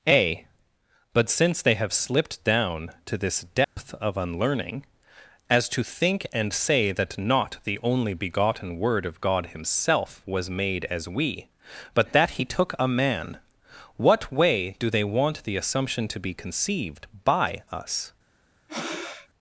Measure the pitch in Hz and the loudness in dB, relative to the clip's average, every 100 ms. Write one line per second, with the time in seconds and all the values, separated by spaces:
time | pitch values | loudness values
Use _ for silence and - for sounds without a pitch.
0 | - 135 90 82 - _ _ _ _ _ | 6 4 4 -2 -10 _ _ _ _ _
1 | _ 117 113 - 170 170 127 101 107 - | _ 0 2 2 2 2 2 2 0 -2
2 | - 131 - - - 113 101 80 82 - | 0 -2 -2 -4 0 2 0 -4 -8 -12
3 | - 98 95 - 87 - 135 - - - | -8 -4 -2 -4 -2 0 0 -2 -16 -6
4 | 107 95 87 85 120 135 - 135 - _ | -4 -2 -4 -2 -2 -2 -6 -10 -12 _
5 | _ - - _ _ 123 120 - 113 - | _ -20 -20 _ _ 2 2 -4 -4 0
6 | 175 196 - 117 107 - - 143 104 95 | 0 0 -4 -2 -2 -2 2 4 2 0
7 | 95 - 101 131 107 - - 101 120 127 | -2 -2 2 2 0 -6 -6 -2 0 0
8 | 110 87 92 98 107 107 92 85 110 110 | 0 -4 -4 2 0 0 -8 -2 0 0
9 | 90 - 98 92 85 - - - - 147 | -2 -4 0 0 -2 -8 -4 -2 2 2
10 | 92 - - 95 90 92 98 92 - 87 | 0 -12 -4 -4 -2 -4 -2 -2 -4 -6
11 | 80 98 151 - - _ - - - - | -6 -4 -4 -6 -14 _ -20 -20 0 2
12 | 113 143 165 - 127 - 185 - 131 123 | 4 4 4 0 -2 0 0 0 0 2
13 | 135 98 - - _ _ _ - - - | 0 0 -6 -12 _ _ _ -20 -20 2
14 | 127 214 - 131 170 113 92 - 117 110 | 4 6 2 4 4 4 -2 -2 0 2
15 | 104 110 147 156 - 95 - 135 135 - | 2 2 0 0 -4 -4 0 -2 -2 -2
16 | 110 101 92 87 90 - - 196 92 73 | -4 -4 -6 -6 -8 -4 -2 -2 -4 -10
17 | - 104 - 175 107 - - 85 - - | -18 -2 0 2 0 -4 -10 -10 -6 -8
18 | - _ _ _ _ _ _ - - - | -8 _ _ _ _ _ _ -10 -8 -8
19 | - - - _ | -10 -14 -20 _